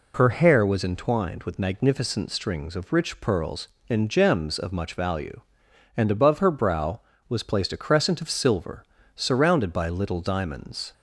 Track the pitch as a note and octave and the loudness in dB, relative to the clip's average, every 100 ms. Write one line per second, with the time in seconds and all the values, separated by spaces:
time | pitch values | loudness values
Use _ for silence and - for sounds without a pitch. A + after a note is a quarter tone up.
0 | _ - B2 - E3+ C3 G2+ G2 F#2 F2+ | _ 2 2 6 6 6 4 0 -2 -4
1 | - A#2 F2+ - - - F#2+ F#2+ C3 C3+ | -2 -2 -2 -6 -8 -4 -4 2 2 2
2 | B2 - E2+ - - E2 D#2 F2+ F2 E3 | -4 -4 -4 -6 -4 -4 -6 -8 -2 -2
3 | E3 - - F#2 D#2 - - _ _ A2 | -2 -6 0 0 0 -6 -14 _ _ 0
4 | G#2+ F3+ G3 G#2 D#2 - F2 F2+ E2 - | 2 4 4 4 0 -6 -4 -4 -6 -4
5 | F2+ D#2+ C2+ - _ _ _ _ _ - | -2 -2 -6 -12 _ _ _ _ _ 0
6 | A2 G#2 C#3+ D3+ F#3+ D3 G#2 D#2+ D2+ G#2+ | 0 4 4 4 0 2 0 0 -2 -4
7 | _ _ _ A2+ - G#2 F#2 - - D3+ | _ _ _ -6 -2 -2 -2 -6 0 2
8 | - E3 D#3+ - C3 F#2+ - - _ _ | 2 -2 -4 0 2 2 -4 -14 _ _
9 | _ - - B2+ D#3+ F3 F#2+ F2+ E2 F2+ | _ -8 -2 2 4 4 0 -2 -2 -2
10 | G2 F2+ E2+ F#2+ F2+ C#2 - - - _ | -2 -2 -2 -2 -4 -8 -12 -12 -14 _